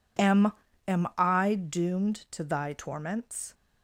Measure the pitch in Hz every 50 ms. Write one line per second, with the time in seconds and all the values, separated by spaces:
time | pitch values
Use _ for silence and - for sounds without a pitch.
0 | _ _ _ - 202 196 196 202 202 214 - _ _ _ _ _ _ - 185 175
1 | 175 - - - 180 180 185 185 190 202 214 196 180 156 147 175 170 175 180 185
2 | 196 208 214 - - _ - - 160 143 156 143 147 147 147 - - 156 139 151
3 | 151 160 202 233 240 _ - - - - - _ _ _ _ _